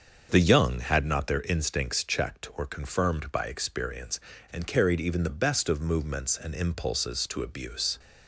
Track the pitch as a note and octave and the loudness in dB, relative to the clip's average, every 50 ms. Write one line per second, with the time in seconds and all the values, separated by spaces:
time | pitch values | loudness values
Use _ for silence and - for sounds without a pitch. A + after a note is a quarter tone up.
0 | _ - - - - - - F#2 F2 E2 A#2+ C#3+ F2+ B1+ B1 A#1+ B1 - D#2+ D#2 | _ -20 -20 -20 -6 4 6 6 8 10 8 8 8 4 0 -2 0 2 2 2
1 | C#2 D2+ D2+ C#2+ C2 - C#2+ C#2+ - - F2 D#2+ D2+ - - D2 C2+ B1 - - | 2 2 0 0 0 0 -2 -2 0 0 0 0 0 0 -2 -2 -4 -2 -4 -4
2 | - - - - - - - - - - - - D2 - - - D2 C2 - - | -2 -2 -2 -2 -2 -2 -4 -12 -16 -12 -8 -8 -8 -6 -6 -8 -8 -4 0 2
3 | F2+ F2+ E2 D#2 C#2+ C#2 - A#1 A1 A1+ - - - - _ B1 B1+ B1 A#1+ A#1+ | 2 2 2 0 -4 -4 -4 -4 -4 -4 -6 -6 -8 -6 _ -4 -4 -4 -6 -10
4 | B1 A#1+ - - - - - - - - - E2+ E2+ - - C3+ G2+ F2+ F2 E2 | -6 -8 -8 -8 -8 -18 -20 -20 -18 -10 -8 -8 -6 0 4 4 6 6 4 2
5 | E2 F2 E2+ F2 E2+ - C#2 D#2+ - C#3+ C#3 - - - D#2+ D2 D#2+ E2 E2 D#2+ | 0 0 0 0 0 -2 0 0 -2 0 0 0 0 0 0 0 0 0 0 0
6 | D2 D2+ C#2 C2+ C#2 C2+ - - - E2 D2+ F2 F2+ F2 E2+ - - C2 A1+ - | 0 -2 -6 -4 -4 -4 -4 -4 -4 -8 -4 -2 -2 -2 -2 -2 -4 -4 -2 -2
7 | - B1 B1 - - - - C#2 A#1+ A#1+ - C2 B1+ A#1 - - - - - - | -4 -4 -4 -6 -6 -4 -4 -6 -6 -6 -6 -10 -10 -10 -6 -4 -4 -4 -4 -6
8 | - - - - - | -12 -20 -20 -20 -20